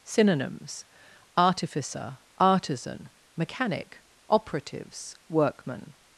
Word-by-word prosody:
Synonyms: 195 - +1 0.5
artificer, 175 -7 +1 0.2
artisan, 185 -8 +2 0.3
mechanic, 170 +10 -4 0.3
operatives, 215 0 -2
workman. - - -1
180 Hz, 60 wpm, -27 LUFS, 155-195 Hz, 0.5 s, artisan